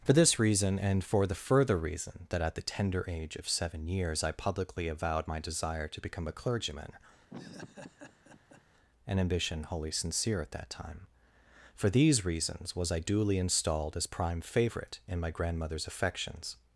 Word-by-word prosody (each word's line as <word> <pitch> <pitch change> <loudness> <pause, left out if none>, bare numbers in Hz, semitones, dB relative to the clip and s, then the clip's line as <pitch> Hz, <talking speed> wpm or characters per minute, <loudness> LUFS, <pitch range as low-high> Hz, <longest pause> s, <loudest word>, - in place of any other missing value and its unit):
For 135 - +6
this 165 -3 +9
reason, 100 -3 +4
and 95 -1 +1
for 100 +1 +3
the 95 - -3
further 130 +2 +4
reason 80 +2 -6
that 90 - -1
at 80 0 -1
the - - -7
tender 95 -3 -1
age 80 -3 -7
of - - -11
seven 80 -2 -1
years 85 -4 -1
I 80 - +1
publicly 95 -2 -4
avowed 80 0 -2
my 80 0 -4
desire 80 -2 -4
to - - -10
become 85 - -7
a 75 - -5
clergyman, 85 - -4 2.1
an 95 - 0
ambition 90 -3 0
wholly 80 +1 -6
sincere 90 +4 +1
at - - -12
that - - -11
time - - -12 0.7
for 105 - +2
these 130 -1 +6
reasons 85 +1 -2
was 90 -1 -1
I 85 - 0
duly 100 +2 +1
installed 80 -4 +2
as 85 0 0
prime 85 -1 -2
favorite 115 +6 -1
in 90 -1 -4
my 80 - -2
grandmother's 80 -2 -4
affections. 60 - -4
85 Hz, 165 wpm, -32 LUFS, 80-100 Hz, 2.1 s, this